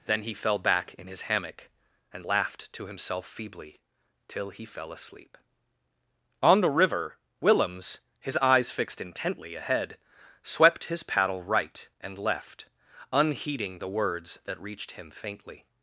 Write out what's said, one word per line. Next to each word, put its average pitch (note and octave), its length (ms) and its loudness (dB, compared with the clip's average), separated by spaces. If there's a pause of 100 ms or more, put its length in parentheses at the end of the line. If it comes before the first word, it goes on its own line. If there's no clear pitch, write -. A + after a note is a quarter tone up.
Then G#2+ 180 0
he A2 100 -6
fell G#2 260 2
back F#2 360 2
in F2+ 120 -14
his F#2+ 160 -10
hammock F#2+ 460 -2 (440)
and F#2 120 -10
laughed G2+ 500 0
to G2+ 140 -8
himself F#2+ 400 -6
feebly F2+ 520 -12 (480)
till G2+ 240 -4
he A2+ 140 -10
fell D#2+ 280 -8
asleep. - 440 -14 (1040)
On F3+ 180 8
the E3+ 100 4
river, C3+ 460 2 (240)
Willems, G#2+ 580 2 (220)
his C3+ 180 -6
eyes C3 320 6
fixed - 300 -4
intently F2 540 -6
ahead, G2+ 420 -2 (460)
swept - 420 6
his - 180 -4
paddle F#2+ 400 0
right F2+ 460 0 (120)
and G2 180 -10
left, G2+ 480 -4 (460)
unheeding C3 680 0
the F#2 100 -6
words F#2+ 560 -2
that F#2 160 -8
reached G2+ 320 -10
him E2 180 -14
faintly. G2+ 540 -12 (180)